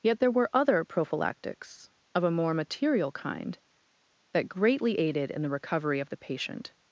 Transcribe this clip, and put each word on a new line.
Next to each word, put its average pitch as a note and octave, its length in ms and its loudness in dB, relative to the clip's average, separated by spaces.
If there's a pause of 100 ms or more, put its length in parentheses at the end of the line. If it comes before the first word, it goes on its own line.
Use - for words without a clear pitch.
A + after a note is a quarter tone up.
Yet A3+ 160 2
there B3+ 120 4
were A#3+ 220 2
other B3+ 300 4
prophylactics - 1040 -4 (260)
of F3+ 80 2
a F3 80 2
more E3 220 2
material D#3+ 580 0
kind - 480 -8 (720)
that - 160 0
greatly A3+ 460 2
aided D3 360 0
in - 120 -4
the D3 80 -2
recovery D3 500 -2
of C#3 100 -6
the - 60 -8
patient. - 560 -8 (200)